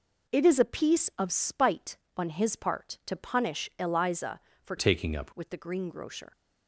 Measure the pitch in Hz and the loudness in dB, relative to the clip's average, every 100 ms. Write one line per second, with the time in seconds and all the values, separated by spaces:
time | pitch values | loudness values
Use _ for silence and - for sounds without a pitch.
0 | _ _ _ 269 339 262 - - 302 320 | _ _ _ 6 6 6 4 4 4 4
1 | - - 190 - - - 254 165 - - | 0 -4 -4 -2 -4 2 2 2 -8 -18
2 | _ - 170 156 220 - 185 - - - | _ -6 -6 0 -2 0 -6 -6 -10 -18
3 | - 185 - 247 220 151 - - 180 170 | -10 -10 -2 -2 0 -4 -8 -4 -2 0
4 | 180 170 117 - _ _ - 185 104 87 | 0 -2 -6 -10 _ _ -10 0 2 2
5 | 78 76 - - - - 165 185 180 147 | 0 -4 -6 -10 -10 -10 -8 -6 -6 -10
6 | 131 - - _ _ _ | -12 -14 -16 _ _ _